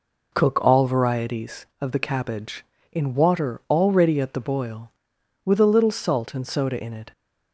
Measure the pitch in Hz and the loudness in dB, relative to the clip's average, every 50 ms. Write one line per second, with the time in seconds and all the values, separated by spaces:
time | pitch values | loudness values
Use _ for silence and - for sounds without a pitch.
0 | _ _ _ _ _ _ _ - 151 139 - - - 131 131 135 135 123 131 131 | _ _ _ _ _ _ _ 0 0 2 0 2 4 4 4 4 4 2 0 0
1 | 127 123 120 120 117 120 120 113 113 117 - - - _ _ _ 143 131 123 139 | 2 0 0 -2 -4 -4 -6 -8 -8 -10 -14 -18 -20 _ _ _ -8 -4 -4 -4
2 | - - 139 131 127 - 113 107 107 - - - _ _ _ _ _ _ _ 170 | -4 -4 -6 -6 -4 -6 -8 -8 -8 -12 -14 -16 _ _ _ _ _ _ _ -4
3 | 147 135 120 135 156 175 180 165 156 127 117 - _ _ 147 160 185 202 196 185 | -4 -2 2 2 4 4 4 2 -2 -6 -6 -10 _ _ 2 2 2 4 4 4
4 | 170 165 156 143 135 131 - 135 110 - 135 139 127 117 110 113 117 117 _ _ | 4 4 4 0 -2 -2 -4 -6 -4 -2 -4 -4 -4 -6 -10 -12 -14 -16 _ _
5 | _ _ _ _ _ _ _ _ _ 185 196 190 214 208 208 226 226 220 208 - | _ _ _ _ _ _ _ _ _ 0 2 4 4 4 6 4 2 2 -2 -2
6 | - - 147 123 113 - - 131 127 - - 151 135 135 127 - - 117 113 110 | -2 0 0 0 -2 -4 -8 -8 -8 -4 -4 -2 -2 -2 -4 -6 -8 -8 -10 -12
7 | 113 - _ _ _ _ _ _ _ _ | -14 -16 _ _ _ _ _ _ _ _